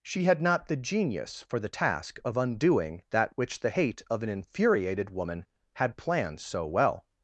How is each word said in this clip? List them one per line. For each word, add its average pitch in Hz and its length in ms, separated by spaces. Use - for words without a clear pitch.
She - 200
had 175 180
not 175 260
the 160 80
genius 135 720
for 120 120
the 104 100
task - 560
of 117 120
undoing 113 720
that 110 240
which - 260
the 113 100
hate 131 420
of 113 120
an 110 60
infuriated 98 840
woman 87 360
had 127 220
planned 110 440
so 85 260
well. 95 380